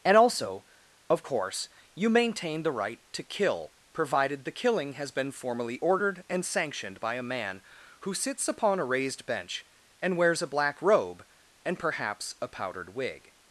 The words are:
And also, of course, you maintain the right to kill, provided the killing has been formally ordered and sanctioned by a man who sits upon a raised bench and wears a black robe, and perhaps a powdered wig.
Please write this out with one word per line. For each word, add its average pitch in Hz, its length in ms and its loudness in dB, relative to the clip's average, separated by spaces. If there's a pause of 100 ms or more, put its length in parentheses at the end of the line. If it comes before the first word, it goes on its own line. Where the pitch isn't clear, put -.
And 196 140 8
also, 110 480 4 (440)
of 165 140 2
course, 95 480 -2 (260)
you 208 140 0
maintain 202 540 0
the 156 80 2
right 110 300 -4 (120)
to 135 100 -8
kill, 104 500 -2 (180)
provided 139 520 0
the 156 80 -8
killing 170 400 0
has 143 180 -8
been 135 200 -2
formally 120 500 -4
ordered 185 500 2
and 180 160 -2
sanctioned 131 560 -4
by 113 140 -2
a 127 80 -6
man 110 400 -6 (380)
who 196 120 -6
sits - 340 -4
upon 202 320 2
a 156 60 0
raised 127 400 -2
bench 101 400 -6 (360)
and 185 160 0
wears 170 260 4
a 165 40 -4
black 143 340 0
robe, 127 440 4 (400)
and 180 140 -2
perhaps 131 640 -4
a 123 60 -4
powdered 92 480 -8
wig. 107 380 -8 (180)